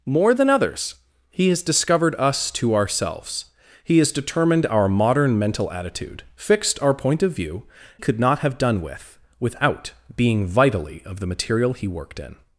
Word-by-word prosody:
More 165 - +4
than 275 +1 +3
others 275 0 +1 0.3
he 185 0 +1
has 175 -1 +1
discovered 165 0 +3
us 140 +1 0
to 115 -4 0
ourselves; 105 -2 -2 0.4
he 165 - +2
has 155 - +4
determined 165 +3 +1
our 105 -3 +2
modern 120 +5 +2
mental 105 -1 -2
attitude, 90 0 -10
fixed 210 0 +1
our 140 -1 +3
point 140 +5 -1
of 190 -2 +1
view, 85 -5 -8 0.3
could 110 - -3
not 125 +4 +3
have 140 -4 -3
done 120 -7 +1
with 80 - -14 0.2
without - - -2 0.2
being 115 -5 +1
vitally 90 - +1
of 95 -2 -12
the 95 - -7
material 110 +8 -1
he 120 -5 -8
worked 85 -3 -10
in. - - -14
130 Hz, 165 wpm, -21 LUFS, 105-165 Hz, 0.4 s, More